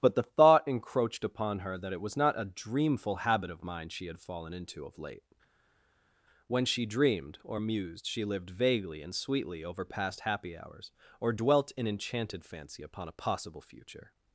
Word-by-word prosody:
But 125 - +6
the 125 - +3
thought 155 +6 +9
encroached 120 -3 -1
upon 105 -2 -3
her 95 0 -6
that 95 +1 -7
it - - -7
was 105 +5 -6
not 145 -3 +4
a 115 - -3
dreamful 110 +2 -1
habit 110 -4 +1
of 85 -1 -15
mind 85 -2 -8
she 90 - -8
had 85 +1 -11
fallen 85 -2 -10
into 90 0 -10
of - - -16
late. - - -12 1.3
When 125 +1 +2
she 120 -1 +2
dreamed 110 - +1
or 105 - -5
mused 105 -6 -4
she 110 - -2
lived 100 -3 -4
vaguely 95 -6 0
and 90 +4 -11
sweetly 90 -12 -2
over 90 +3 -7
past 95 +1 -5
happy 90 -4 -3
hours - - -15 0.3
or 115 0 +1
dwelt 140 +6 +4
in 120 -4 -2
enchanted 105 -3 -4
fancy - - -13
upon - - -11
a - - -14
possible - - -5
future. - - -19
105 Hz, 185 wpm, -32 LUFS, 90-120 Hz, 1.3 s, thought